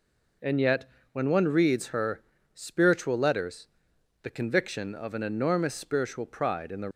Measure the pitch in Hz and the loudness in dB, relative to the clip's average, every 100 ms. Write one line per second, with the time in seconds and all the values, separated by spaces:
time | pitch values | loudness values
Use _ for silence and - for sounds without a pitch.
0 | _ _ _ _ 139 139 131 131 - _ | _ _ _ _ -2 2 2 2 -2 _
1 | _ 131 135 180 170 151 165 123 - 117 | _ -4 2 2 4 4 4 2 -2 -4
2 | 110 98 _ _ _ - - - 175 170 | -2 -6 _ _ _ -18 -8 4 6 6
3 | - 120 143 120 90 - - _ _ _ | 0 2 2 0 -4 -10 -20 _ _ _
4 | _ _ - - 117 180 - - 98 104 | _ _ -12 -6 0 0 0 -8 -8 -8
5 | 113 110 107 107 143 175 160 - - 139 | -8 -6 -4 -2 0 0 -2 -6 -4 -2
6 | 127 - 117 - 135 87 82 95 101 | -2 -6 -10 -4 -2 -2 -6 -8 -8